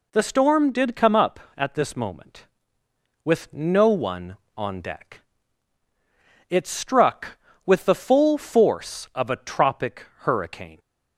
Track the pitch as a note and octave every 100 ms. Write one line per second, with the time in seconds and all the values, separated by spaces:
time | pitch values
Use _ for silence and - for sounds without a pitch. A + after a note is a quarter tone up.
0 | _ G#3+ G#3 C4+ C#4 D4+ D4 B3+ C4 -
1 | A3+ G#3+ - - - - C#3 - D3 C3
2 | G#2+ D2+ - - _ _ _ _ _ _
3 | _ _ - E3 - C3+ D#3+ F#3+ A3 G3+
4 | G2+ F2+ F2+ F#2+ _ - G#2 F#2 F2 D#2
5 | _ - _ _ _ _ _ _ _ _
6 | _ _ _ _ _ F3+ - - - C4
7 | D3+ - - - _ _ - F#3 - F3+
8 | - C4+ D4+ D4+ - A#3 F3+ F2 - -
9 | - - A#2+ B2 - - C#3 - B2 -
10 | - _ - A2+ E2+ - E2+ D#2+ _ _
11 | _